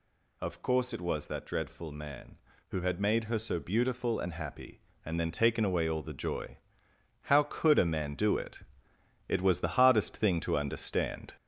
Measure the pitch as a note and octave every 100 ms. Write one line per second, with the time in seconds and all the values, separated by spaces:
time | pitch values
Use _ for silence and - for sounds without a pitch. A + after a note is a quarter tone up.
0 | _ _ _ _ - - - B2+ A#2+ A#2
1 | F2 D#2 - D2+ - E2+ D#2 - E2 D2
2 | D2+ C2 G1+ - _ _ _ F#2+ F2+ F2
3 | G2+ A2+ A2 A2+ - F2 D2+ G#2+ B2 B2
4 | A#2+ G#2 F2+ D#2+ D2+ - B1+ - _ _
5 | E2 E2 E2 - A#2 A2+ G#2 F2+ D#2+ D#2+
6 | D2 C#2+ E2 C2+ G#1 B1 _ _ _ _
7 | _ _ - D3 D3 - D#3+ B2+ E2+ D#2+
8 | D2 D2 G#2+ C#2 G1+ - - - _ _
9 | _ _ - F#2 F#2 F2+ E2+ - B2+ A#2
10 | - - G#2 E2+ F2+ D#2 D2 D2 - F#2
11 | C#2+ G1+ - -